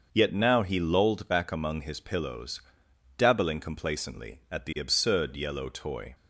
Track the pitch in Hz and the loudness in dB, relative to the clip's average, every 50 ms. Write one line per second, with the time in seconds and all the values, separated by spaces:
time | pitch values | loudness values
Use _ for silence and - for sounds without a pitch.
0 | _ _ _ 107 107 98 - 98 110 123 127 120 101 92 95 90 85 80 87 92 | _ _ _ 4 4 4 4 2 4 4 4 4 2 2 0 0 2 4 4 6
1 | 104 110 107 92 90 - 90 87 87 - - 80 78 78 78 78 - 78 73 - | 6 4 2 0 -2 0 0 0 0 -2 -6 -4 -4 -4 -4 -4 -6 -8 -10 -12
2 | _ - 104 87 78 65 60 57 60 64 - - - _ _ _ _ _ _ _ | _ -4 -4 -4 -4 -4 -8 -10 -10 -12 -12 -14 -14 _ _ _ _ _ _ _
3 | _ - - - 120 120 127 107 95 82 78 78 - - 78 - - 80 76 73 | _ -20 -2 4 4 6 6 4 2 0 0 -2 -6 -8 -8 -4 -4 -4 -4 -4
4 | - - 62 55 58 53 - - _ _ 80 76 - - 76 76 71 65 - - | -6 -10 -10 -12 -14 -14 -16 -18 _ _ -10 -8 -6 -6 -6 -6 -2 -2 -2 0
5 | - 117 101 90 78 65 67 69 71 73 71 69 67 65 - - - 76 67 58 | 2 2 2 2 0 -2 -4 -6 -6 -4 -4 -6 -8 -8 -10 -8 -8 -8 -8 -8
6 | 50 57 62 _ _ | -10 -14 -16 _ _